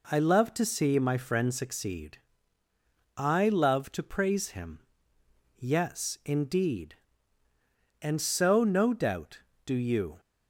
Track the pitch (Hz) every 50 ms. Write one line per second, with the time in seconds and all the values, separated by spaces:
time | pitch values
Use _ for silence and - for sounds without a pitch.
0 | _ - 151 151 151 160 180 208 226 226 - - 226 - - - 156 143 139 139
1 | 131 127 127 127 127 - 123 117 120 127 123 - 127 120 - - - 104 90 82
2 | 76 76 - _ _ _ _ _ _ _ _ _ _ _ _ _ _ _ _ _
3 | _ _ _ - 139 143 156 180 202 220 214 180 151 135 131 135 139 - - -
4 | 151 _ - - 196 190 202 196 - - - 95 87 82 78 - _ _ _ _
5 | _ _ _ _ _ _ _ _ _ _ _ _ 123 123 143 165 180 147 - -
6 | - - - _ _ - 147 147 147 131 - 185 190 170 120 90 78 73 - _
7 | _ _ _ _ _ _ _ _ _ _ _ _ _ _ _ _ _ _ _ _
8 | - 151 151 151 - - - - 180 180 202 226 240 214 185 185 214 240 240 -
9 | 151 113 95 85 76 _ - - _ _ _ _ _ - 131 123 123 120 120 110
10 | 95 80 76 - _ _ _ _ _